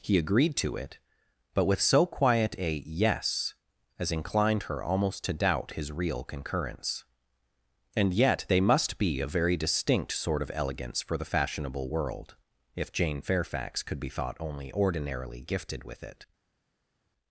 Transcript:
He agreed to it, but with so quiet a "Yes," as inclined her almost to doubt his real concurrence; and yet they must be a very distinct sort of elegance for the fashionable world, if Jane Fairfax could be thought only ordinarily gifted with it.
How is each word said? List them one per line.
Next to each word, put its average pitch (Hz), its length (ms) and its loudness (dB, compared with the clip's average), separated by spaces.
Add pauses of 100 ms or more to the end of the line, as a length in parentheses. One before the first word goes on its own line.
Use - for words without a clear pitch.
He 101 160 2
agreed 110 400 4
to - 180 -2
it, - 220 -8 (560)
but 95 120 4
with 95 140 4
so 156 280 6
quiet 117 500 2
a 80 300 0
"Yes," - 640 0 (460)
as 90 120 0
inclined 104 520 2
her - 180 -4
almost 95 440 0
to 92 80 0
doubt 82 400 0
his 73 180 -4
real 73 320 -2
concurrence; - 800 -6 (920)
and 98 160 4
yet 113 360 2
they 92 140 6
must 117 360 2
be 80 220 2
a 69 80 0
very 85 300 2
distinct 80 560 0
sort 76 280 0
of 73 140 -4
elegance 65 460 -4
for - 160 -4
the 73 140 -6
fashionable 67 600 -2
world, 65 480 -4 (380)
if - 180 -4
Jane 76 300 0
Fairfax 76 600 -2
could - 160 -6
be 67 120 -4
thought 64 280 -4
only 71 360 -6
ordinarily 71 640 -2
gifted 64 420 -6
with 58 220 -12
it. - 220 -14 (1040)